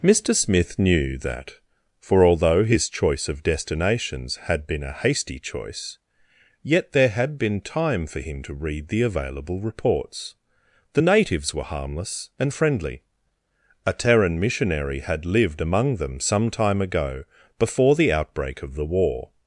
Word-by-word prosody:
Mister 215 +5 +5
Smith 95 - +2
knew 85 -9 +3
that, - - -8 0.5
for 95 -2 +5
although 85 +1 +5
his 115 0 +3
choice - - -1
of 75 -1 -7
destinations 80 - -1
had 75 - -1
been 75 0 -4
a 70 -2 -8
hasty 65 - -1
choice, - - -9 0.6
yet 165 +5 +1
there 130 -2 +6
had 125 +7 -2
been 105 -6 -1
time 150 - -2
for - - -8
him 75 -4 -9
to 65 - -11
read 75 +1 -7
the 110 +6 0
available 75 - -4
reports. 110 +2 -3 0.6
The 145 - +4
natives 165 - +3
were - - -7
harmless 70 +7 -7
and 130 +2 -1
friendly. 150 -7 -1 0.9
A - - +2
Terran 110 -9 +4
missionary 75 - -1
had 80 +3 -5
lived 95 -5 +2
among 115 - +1
them 65 -7 -7
some 110 +2 +1
time 100 -2 +1
ago 70 -8 -3 0.3
before 130 +5 +4
the 165 - +4
outbreak 75 -1 -4
of 70 0 -11
the 75 -1 -4
war. 90 +4 -1
90 Hz, 150 wpm, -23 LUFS, 75-120 Hz, 0.9 s, there